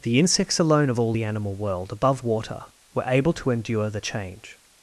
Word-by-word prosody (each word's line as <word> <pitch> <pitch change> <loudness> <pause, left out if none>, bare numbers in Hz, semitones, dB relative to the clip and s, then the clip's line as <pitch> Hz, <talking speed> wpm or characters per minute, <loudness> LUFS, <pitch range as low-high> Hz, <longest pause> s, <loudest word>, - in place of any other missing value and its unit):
The 120 +3 +3
insects 185 +4 +4
alone 150 -4 +4
of 120 -1 -1
all 115 -1 +1
the 115 0 -1
animal 105 -2 -5
world 95 -2 -5
above 130 +4 +1
water, 110 -2 -4 0.3
were - - -1
able 135 +6 +3
to 135 - -3
endure 110 -2 -2
the 105 -1 -7
change. 100 -4 -8
115 Hz, 200 wpm, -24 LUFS, 105-135 Hz, 0.3 s, insects